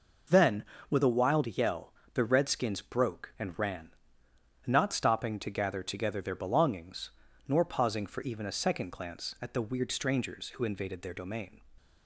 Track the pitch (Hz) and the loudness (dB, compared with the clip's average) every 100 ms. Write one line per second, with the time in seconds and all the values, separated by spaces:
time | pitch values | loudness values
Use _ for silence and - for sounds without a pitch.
0 | _ _ - 180 151 104 - - - 143 | _ _ 6 8 8 4 -8 -20 0 4
1 | 131 117 123 151 123 104 113 82 - _ | 4 4 4 4 0 0 0 0 -10 _
2 | _ - 110 131 143 - 117 98 - 120 | _ -2 4 4 4 -2 -2 -4 -4 0
3 | 120 85 - - 101 87 104 90 80 _ | 0 -2 -16 -8 -8 -2 -4 -4 -12 _
4 | _ _ _ _ _ _ - 131 202 - | _ _ _ _ _ _ 2 2 2 2
5 | 123 113 117 104 117 101 98 95 90 101 | 2 2 0 -4 -4 -2 -2 -4 -6 -4
6 | 107 101 90 90 95 123 160 92 87 - | -4 -2 -6 -6 0 2 2 0 -10 -14
7 | - _ - - - 147 165 - 117 107 | -16 _ -20 -20 -2 0 0 2 0 0
8 | 101 - - 110 101 - 190 175 92 - | -6 -6 -6 -6 -6 -2 -2 -2 -6 -8
9 | 87 - - - 123 127 107 127 127 - | -10 -10 -12 -10 -6 -4 -4 -4 -4 -2
10 | 135 135 113 - - - 113 98 95 92 | 0 0 -2 -8 -12 -4 -4 -2 -6 -6
11 | 92 87 92 113 98 - - - _ _ | -8 -8 -8 -8 -10 -16 -20 -20 _ _